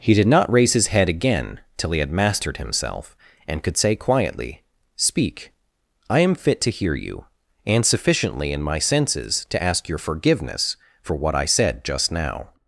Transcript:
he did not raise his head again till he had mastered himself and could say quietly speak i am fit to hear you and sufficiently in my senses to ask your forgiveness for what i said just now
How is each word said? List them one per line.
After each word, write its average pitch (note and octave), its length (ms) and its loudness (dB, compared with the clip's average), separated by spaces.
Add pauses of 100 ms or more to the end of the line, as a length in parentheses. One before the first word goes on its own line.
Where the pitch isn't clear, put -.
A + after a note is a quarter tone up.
he A2 120 6
did G2+ 120 4
not D#3 240 4
raise B2 220 4
his A2+ 140 2
head F#2+ 220 2
again E2 500 -2 (180)
till D#2+ 140 -4
he E2 80 0
had C#2+ 120 -2
mastered F#2+ 460 -2
himself A1+ 580 -8 (320)
and D#2 140 -4
could F2 160 -2
say G#2+ 180 2
quietly F2+ 680 -2 (320)
speak - 580 -2 (560)
i D3 120 4
am F3+ 120 4
fit - 280 0
to A#2 100 0
hear E2+ 240 -2
you G1+ 300 -10 (420)
and A2+ 180 2
sufficiently D#2 680 0
in C#2+ 120 -4
my D2+ 160 -2
senses G#2 720 -2
to - 120 -2
ask F2 280 -2
your D#2 80 -4
forgiveness D#2+ 800 -2 (240)
for D#2+ 160 -4
what D2 180 0
i C#2 80 0
said D#2+ 400 0
just C2+ 300 -4
now D#2 380 -6 (160)